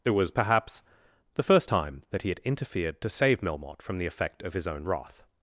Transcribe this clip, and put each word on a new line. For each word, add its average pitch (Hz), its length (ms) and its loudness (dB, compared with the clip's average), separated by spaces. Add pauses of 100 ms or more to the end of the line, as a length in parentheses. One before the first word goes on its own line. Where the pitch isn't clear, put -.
It 123 80 2
was 98 200 4
perhaps 110 500 0 (540)
the - 80 0
first 190 260 4
time 76 440 -2
that 95 120 -4
he 98 60 -2
had - 160 -4
interfered 92 560 -4
to 110 80 -4
save 135 320 2
Melmotte 76 420 -6
from 92 160 -6
the 87 80 -2
effect - 360 -6
of 90 120 -8
his 87 120 -4
own 76 180 -6
wrath. 85 380 -6 (200)